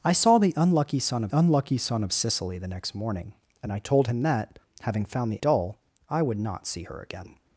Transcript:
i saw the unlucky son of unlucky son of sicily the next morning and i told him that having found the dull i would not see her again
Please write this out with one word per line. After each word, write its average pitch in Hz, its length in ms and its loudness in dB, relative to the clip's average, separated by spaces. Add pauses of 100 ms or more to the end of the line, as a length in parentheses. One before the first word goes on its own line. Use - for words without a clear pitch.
i 165 100 4
saw 226 240 6
the 202 200 4
unlucky 156 420 2
son 123 240 -2
of 101 100 -4
unlucky 147 440 4
son 113 260 -2
of 92 100 -4
sicily 92 460 -4
the 92 80 -8
next 90 280 -8
morning 101 400 -6 (280)
and 101 100 -6
i 101 80 -4
told 139 260 4
him 120 160 -2
that 135 360 -2 (220)
having 107 240 -2
found 120 260 -4
the 104 120 -6
dull 104 420 0 (300)
i 156 120 0
would 117 180 0
not 104 260 -4
see - 180 -10
her - 180 -12
again - 360 -16 (180)